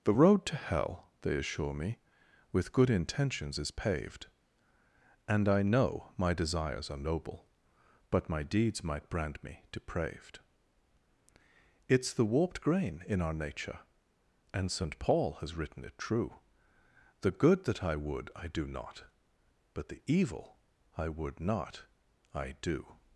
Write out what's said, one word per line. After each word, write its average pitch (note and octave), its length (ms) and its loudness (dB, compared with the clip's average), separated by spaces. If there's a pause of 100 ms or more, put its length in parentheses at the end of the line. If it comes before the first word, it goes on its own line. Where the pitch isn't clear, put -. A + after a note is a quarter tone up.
The G#2+ 100 4
road F#3 320 8
to D#3 100 -4
hell, - 640 -4
they D#2 160 0
assure C#2+ 380 -2
me, E2+ 240 -4 (560)
With F#2 180 0
good B2+ 180 6
intentions F#2+ 680 -2
is D#2 120 -6
paved; - 600 -4 (1000)
And G#2 200 4
I G2+ 160 4
know G#2 520 2
my F2 180 2
desires D#2+ 580 -2
are C#2+ 120 -8
noble, - 440 -4 (640)
But - 180 2
my D2+ 140 -2
deeds G#2+ 400 0
might D2+ 260 -6
brand D2+ 340 -4
me - 280 -16
depraved. - 680 -6 (1500)
It's C3 240 4
the A#2 120 2
warped D3 360 0
grain D3+ 460 0
in F#2 140 2
our D#2+ 120 0
nature, - 460 -6 (760)
And F#2+ 160 -2
Saint - 300 -4
Paul C3+ 400 2
has D#2+ 160 -8
written D2 280 -6
it - 140 -14
true: A2 360 -2 (880)
"The F#2+ 100 4
good F3+ 320 6
that - 200 -2
I D#2+ 120 0
would D2 400 -4
I F#2 100 -10
do D#2 220 -4
not; B1+ 380 -10 (680)
But - 160 -8
the - 160 -14
evil D3 540 0 (400)
I D#2+ 100 -2
would D2+ 320 -6
not E2+ 460 -4 (480)
I C2+ 260 -6
do." C#2+ 380 -6 (160)